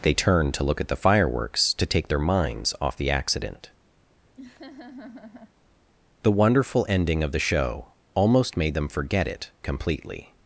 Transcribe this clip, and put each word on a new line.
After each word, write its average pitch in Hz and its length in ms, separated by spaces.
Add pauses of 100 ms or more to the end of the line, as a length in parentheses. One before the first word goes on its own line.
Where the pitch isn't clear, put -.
They 78 120
turned 78 420
to - 80
look - 180
at - 60
the - 80
fireworks 71 800
to - 100
take - 220
their 76 120
minds 76 640
off 71 160
the 69 140
accident. - 600 (2500)
The 107 80
wonderful 117 560
ending 82 360
of 73 100
the 78 80
show 65 480 (260)
almost 117 440
made 78 160
them 73 140
forget 76 400
it - 240 (100)
completely. - 760 (100)